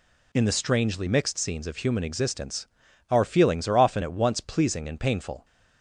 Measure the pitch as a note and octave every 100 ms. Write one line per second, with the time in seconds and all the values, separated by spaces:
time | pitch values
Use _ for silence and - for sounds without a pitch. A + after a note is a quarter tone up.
0 | _ _ _ B2+ A2 - - A#2+ A2+ F#2
1 | F#2 C3 - - - D#2+ E2 D#2 C3 A#2
2 | D#2+ D#2 C3 - C#2 - - _ _ _
3 | _ B2 A2+ F3 D3+ E2+ F#2 G#2+ B2+ G#2
4 | E2 F2+ A#2+ A2+ - - C#3+ E2+ D#2 D#2+
5 | C3 G2+ - B1+ _ _ _ _